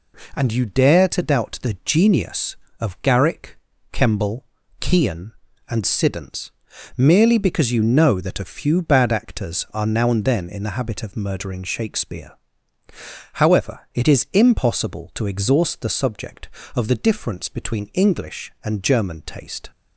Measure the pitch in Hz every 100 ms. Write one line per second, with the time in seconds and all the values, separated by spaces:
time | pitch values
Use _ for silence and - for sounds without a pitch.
0 | _ - - - 131 117 117 - 131 175
1 | 185 - 139 135 - - 123 101 - 151
2 | 208 151 - - - - _ _ 104 -
3 | 135 123 151 - - - _ _ _ -
4 | 123 104 101 117 _ _ _ - - 180
5 | 117 82 101 - _ _ _ 117 - -
6 | 151 87 71 - - _ _ - - -
7 | 135 185 233 233 196 - 120 120 110 131
8 | 160 92 90 - 92 - 143 175 170 135
9 | 120 113 - - 90 85 - 107 107 110
10 | 120 117 107 113 87 104 104 107 117 -
11 | 110 - 98 95 98 92 92 - 110 -
12 | - 90 73 - _ _ _ _ _ -
13 | - - - - 156 165 - - _ -
14 | 123 139 - 190 247 220 120 - 101 85
15 | 82 - 104 95 98 139 170 - 120 -
16 | 131 104 - - - - - - 110 123
17 | 220 214 - 90 - - - 110 104 -
18 | 208 160 82 - - _ 110 104 95 123
19 | 98 80 - - - - - _ _